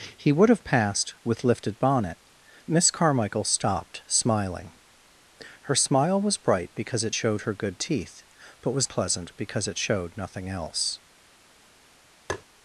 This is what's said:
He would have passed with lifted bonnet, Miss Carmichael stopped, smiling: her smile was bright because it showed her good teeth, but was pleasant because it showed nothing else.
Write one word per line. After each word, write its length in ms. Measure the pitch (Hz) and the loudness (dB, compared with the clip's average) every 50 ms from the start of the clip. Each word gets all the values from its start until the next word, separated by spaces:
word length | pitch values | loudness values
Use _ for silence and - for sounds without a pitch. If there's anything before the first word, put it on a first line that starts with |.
| - - - | -18 -20 -20
He 160 | - - 151 | 0 2 2
would 180 | 143 156 208 226 | 6 6 6 6
have 140 | 240 - - | 6 2 2
passed 520 | - 147 123 107 101 101 - - - - - _ | 2 4 4 4 4 0 -2 -4 -4 -8 -6 _
with 200 | 120 113 - - | -2 -2 2 4
lifted 360 | 123 113 - - 113 98 _ | 4 4 4 0 -6 -2 _
bonnet, 380 | - 131 139 127 101 82 82 _ _ _ _ _ _ - - - - - | 2 2 2 2 0 -2 -6 _ _ _ _ _ _ -20 -20 -16 -4 2
Miss 200 | 160 165 - - | 2 4 4 2
Carmichael 540 | - - 175 156 139 127 107 98 - 110 104 | 2 2 2 2 4 2 0 0 0 -2 0
stopped, 580 | - - - - 110 98 85 - - - - - | 0 -2 0 0 0 0 0 -4 -8 -18 -18 -8
smiling: 680 | - - - - 120 110 104 98 95 87 85 85 87 - - _ _ _ _ _ _ _ _ _ _ _ _ - - - - | -2 -2 0 2 2 2 2 0 -4 -6 -8 -12 -14 -18 -20 _ _ _ _ _ _ _ _ _ _ _ _ -20 -20 -20 -16
her 120 | - - 139 | -4 -2 0
smile 440 | - - - 143 131 143 175 190 196 | 0 2 2 2 2 4 2 0 0
was 200 | 202 208 196 - | 0 0 -2 0
bright 320 | - - 107 92 85 - _ | 2 2 2 2 0 -6 _
because 300 | - 110 - - 107 113 | -10 -8 -6 -4 -4 -4
it 100 | 107 | -4
showed 300 | - - - 113 107 101 | -4 -2 -2 -2 -2 -2
her 120 | - 113 104 | -4 -6 -6
good 260 | - - 101 92 - | -4 -6 -6 -6 -6
teeth, 440 | - - 160 113 82 - - - - _ - - - - - _ | -6 -4 -4 -4 -4 -8 -16 -20 -20 _ -20 -20 -20 -20 -20 _
but 160 | - 139 120 | -6 -4 -2
was 160 | 139 127 - | -2 -4 -2
pleasant 480 | - - 101 92 - 92 85 - - | -2 -4 -2 -2 -2 -4 -6 -12 -10
because 300 | - 110 - - 117 104 | -10 -10 -4 -4 -4 -4
it 100 | 104 87 | -4 -4
showed 400 | - - - 113 98 87 85 - | -6 -2 -2 -2 -2 -2 -6 -8
nothing 320 | 110 95 90 - 101 92 92 | -10 -10 -10 -10 -10 -8 -8
else. 520 | 95 92 80 76 - - - - - - _ _ _ _ _ _ _ _ _ _ _ _ _ - _ _ _ _ _ _ _ _ _ _ _ - - - - _ _ _ | -8 -8 -8 -8 -6 -6 -6 -6 -6 -10 _ _ _ _ _ _ _ _ _ _ _ _ _ -20 _ _ _ _ _ _ _ _ _ _ _ -8 -8 -8 -8 _ _ _